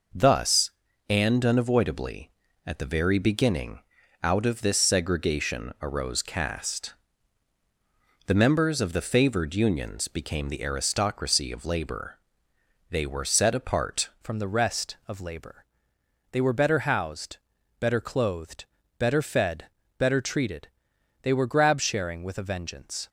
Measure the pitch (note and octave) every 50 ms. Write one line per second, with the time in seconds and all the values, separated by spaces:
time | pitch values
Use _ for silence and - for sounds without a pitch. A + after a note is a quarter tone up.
0 | _ _ - F#2 G#2+ C3+ A2 C2 B1 - - - - - _ _ _ _ _ _
1 | _ - G#2 G#2 G#2 A2 A#2+ B2+ B2 A#2+ A#2 B2 A#2+ B2 B2 B2 G2+ E2+ - -
2 | B1+ B1 A1 G1+ - _ _ _ _ _ _ _ _ E2+ D#2+ - D#2 C#2 D#2+ D#2+
3 | D#2+ F#2 G2 G2 F2+ A2+ G#2 - C3 A#2+ F#2 C#2+ B1 A#1 G#1+ - _ _ _ _
4 | _ _ _ _ - E2+ F2+ G#2 G#2+ A#2+ A#2 - - G2+ G2+ - - - G#2 F#2
5 | E2+ F#2 F2+ D#2+ - F2 D2+ D2 - - - B1 A1+ B1+ - _ - C#2+ C#2 C#2+
6 | C2 B1+ A#1+ - - - - F#2+ D2+ A#1 G1+ - - - - - - - - _
7 | _ _ _ _ _ _ _ _ _ _ _ _ _ _ _ _ _ _ _ _
8 | _ _ _ _ _ - F#2+ G2+ A2 B2+ D#3 E3 D#3+ D#3+ D#3 B2 A2 F2 E2+ F2
9 | - - - B2 C3+ C#3 A2 F#2 D#2+ D2 E2 G2+ A2+ A2 F2 C#2 A#1+ A1 G1+ A#1+
10 | - - _ E2 - - D#2+ D2+ C#2+ C#2 D2 - B1+ D2 C#2 C#2 - - - -
11 | G2+ G#2 - - D2+ C#2+ - - C#2+ B1 A#1+ A#1 - E2 E2+ E2+ D2+ B1+ B1 G#1+
12 | - - - _ _ _ _ _ _ _ _ _ _ _ _ _ _ _ E2+ D#2+
13 | D2 C2+ C2+ C#2 C#2 - - - G2 A2+ A#2 C3 - - - E2 B1 - - -
14 | - - _ _ _ - A2 G#2+ G#2 F#2+ G2 A#2 A#2 A2 - - - - - _
15 | _ - G#2 F#2+ F2+ E2+ E2 D#2+ - - - - _ _ _ _ _ _ _ _
16 | _ _ _ _ _ _ - B2+ B2+ C3 A#2+ A#2 C#3+ D3 D#3+ C#3+ - C#3+ B2+ G#2
17 | E2+ D#2 D2+ - - - - _ _ _ _ _ _ _ _ _ A#2 A#2 A#2+ A2+
18 | - - - C3+ A#2+ G#2 F2 E2+ D#2+ - - - - _ _ _ _ _ _ _
19 | A#2+ A#2+ C3 D3+ C#3+ - - C3 G#2 F2 D#2+ D#2 - - _ _ _ _ _ _
20 | C3 C3 C3+ C3+ C3 - - D#3 C3 G#2 E2+ D2 - - _ _ _ _ _ _
21 | _ _ _ _ - C3 C3+ C3 C3 A#2 - D3+ D3+ D3+ D3+ C#3 - - - G#2
22 | F2+ F2 E2+ E2+ F2 F#2 F#2 - G2 F#2+ F#2+ F2+ F2 D#2+ - C#2 - _ - -
23 | - _